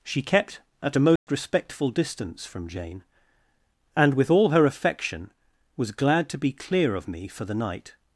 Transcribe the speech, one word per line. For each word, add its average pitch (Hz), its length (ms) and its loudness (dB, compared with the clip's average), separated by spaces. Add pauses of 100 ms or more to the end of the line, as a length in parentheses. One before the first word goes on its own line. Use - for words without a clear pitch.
She - 180 -4
kept - 400 0 (200)
at 143 160 -2
a 147 40 4
most 160 320 4
respectful - 600 -2
distance - 540 -6
from 87 220 -10
Jane; 87 360 -12 (920)
and, 143 180 4
with 131 160 2
all 190 200 6
her 156 160 6
affection, 135 680 -4 (440)
was 117 140 -2
glad 147 400 0
to 165 80 -8
be 139 140 -2
clear 160 420 -2
of 90 140 -6
me 90 200 -10
for - 160 -10
the 101 100 -6
night. 104 420 -6 (180)